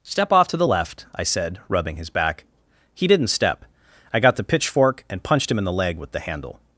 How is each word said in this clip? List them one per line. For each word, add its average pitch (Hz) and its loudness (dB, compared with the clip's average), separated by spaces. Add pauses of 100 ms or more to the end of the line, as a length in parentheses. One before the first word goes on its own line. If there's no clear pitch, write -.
"Step - 0
off 185 6
to - -6
the 170 2
left," 90 -2
I 90 -6
said, 90 -4
rubbing 82 -2
his 80 -12
back. 80 -2 (480)
He 180 -2
didn't 170 4
step. - -2 (460)
I 117 0
got 123 4
the 123 -4
pitchfork 135 0
and 95 -8
punched 143 0
him 120 0
in 101 -2
the 90 -2
leg 90 -2
with 73 -12
the 73 -8
handle. 71 -10 (180)